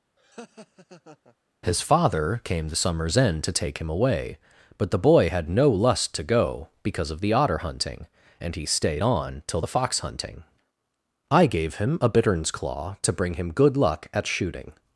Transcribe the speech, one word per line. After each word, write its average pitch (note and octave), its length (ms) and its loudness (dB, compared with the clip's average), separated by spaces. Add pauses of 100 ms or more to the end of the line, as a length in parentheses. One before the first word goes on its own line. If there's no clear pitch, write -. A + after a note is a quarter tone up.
(1600)
His F2+ 160 0
father A#2 640 2
came D#2+ 240 -4
the D#2+ 80 -6
summer's E2 400 0
end F2+ 280 2
to - 80 -4
take - 260 -4
him E2 100 -6
away, E2+ 480 -2 (400)
but F#2+ 140 -2
the G#2 80 0
boy A#2+ 320 6
had E2+ 180 -2
no B2 220 4
lust A2 460 2
to - 60 -6
go, D2+ 460 0 (140)
because E2 280 -4
of D#2+ 120 -6
the G#2 100 0
otter A#2+ 240 2
hunting, D2 500 -6 (320)
and E2+ 160 -6
he D2+ 120 -6
stayed - 360 0
on C#2+ 460 -2
till E2+ 160 -2
the D2+ 80 -2
fox - 320 -2
hunting. - 460 -10 (840)
I D#3+ 180 6
gave D#2+ 280 -2
him C3 240 -2
a B2 120 2
bittern's F#2+ 400 2
claw D#2 500 -8
to - 100 0
bring F2+ 240 -2
him E2+ 200 -6
good C3+ 200 6
luck G2+ 380 0
at G#2 140 -2
shooting. - 480 -6 (200)